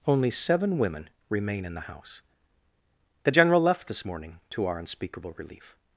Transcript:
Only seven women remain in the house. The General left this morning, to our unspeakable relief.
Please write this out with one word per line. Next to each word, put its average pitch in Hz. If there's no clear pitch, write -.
Only 135
seven 175
women 87
remain 104
in 87
the 82
house. -
The 143
General 170
left 175
this -
morning, 82
to 104
our 87
unspeakable 85
relief. -